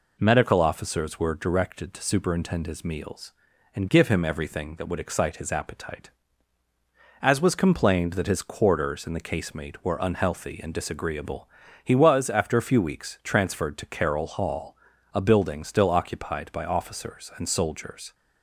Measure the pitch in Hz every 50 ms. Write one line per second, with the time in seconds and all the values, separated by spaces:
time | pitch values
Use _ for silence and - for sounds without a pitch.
0 | _ _ _ _ 104 107 120 123 117 - 107 90 82 78 76 - 104 - - 85
1 | 78 76 - - 85 80 80 - - 92 85 92 90 - - - - - - -
2 | - - - 98 - 92 85 85 82 - 87 85 76 71 67 - - 85 80 73
3 | 73 - - - - - _ _ _ _ _ _ _ _ _ 107 98 101 - 165
4 | 160 - 110 90 85 78 76 78 78 73 - 80 76 76 78 - 82 82 87 80
5 | 78 - - - 87 78 - - 82 - - 78 76 - - - - - - -
6 | - - _ _ _ _ _ _ _ _ _ _ _ _ _ _ _ _ _ _
7 | _ _ _ _ - 131 139 139 165 185 - - - 190 175 - - 104 92 90
8 | 87 87 82 95 87 - 95 - - - - - 113 101 85 73 73 69 71 -
9 | - 80 82 82 - - - 80 - - - 78 73 71 - - _ 92 80 -
10 | 92 92 87 - 95 90 82 - - - - - - 82 80 85 - - 82 71
11 | - 85 76 73 71 71 69 - - _ _ - - - - - _ - 131 127
12 | 156 160 139 135 131 - 101 107 101 - - 117 - - 131 117 90 76 65 -
13 | - - - _ _ - - 107 95 85 - - 85 76 71 - - _ - -
14 | 90 78 73 76 80 80 - - 98 80 69 62 - - _ _ _ _ _ _
15 | _ _ - 101 95 104 110 104 92 80 73 76 76 - - 107 101 90 85 87
16 | - - - - - - 80 73 - - - 80 82 82 90 87 - - - -
17 | - - - - - - - - 87 - - - 90 78 73 - - - - -
18 | - - _ _ _ _ _ _